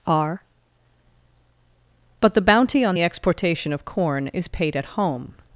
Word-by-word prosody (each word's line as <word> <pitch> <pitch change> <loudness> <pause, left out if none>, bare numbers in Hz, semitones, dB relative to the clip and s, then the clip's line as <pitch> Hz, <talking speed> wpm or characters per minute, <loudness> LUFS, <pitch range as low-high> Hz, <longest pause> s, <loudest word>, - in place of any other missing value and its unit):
R. 160 +2 0 1.8
'But 220 -3 +5
the 220 - +4
bounty 240 +6 +5
on 190 -4 +1
the 175 -2 0
exportation 170 -3 -1
of 145 - -7
corn 140 -7 -3
is 175 +1 -6
paid 155 -4 -3
at 140 +9 -6
home.' 160 -12 -4
170 Hz, 140 wpm, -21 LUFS, 150-200 Hz, 1.8 s, But